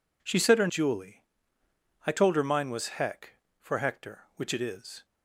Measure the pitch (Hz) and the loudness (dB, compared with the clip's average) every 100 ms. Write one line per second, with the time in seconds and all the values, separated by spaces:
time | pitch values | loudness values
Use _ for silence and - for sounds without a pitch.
0 | _ _ - 190 202 226 190 160 151 107 | _ _ -2 0 6 6 4 2 0 0
1 | 92 - _ _ _ _ _ _ _ _ | -6 -20 _ _ _ _ _ _ _ _
2 | - - 196 156 139 147 139 117 - - | -6 2 2 4 0 0 -2 -6 -8 -4
3 | 131 - - _ _ _ - 127 131 - | -4 -4 -20 _ _ _ -6 -2 -2 -4
4 | - 107 _ - 131 117 120 95 - - | -18 -18 _ -10 -6 -4 -4 -8 -16 -20
5 | _ _ | _ _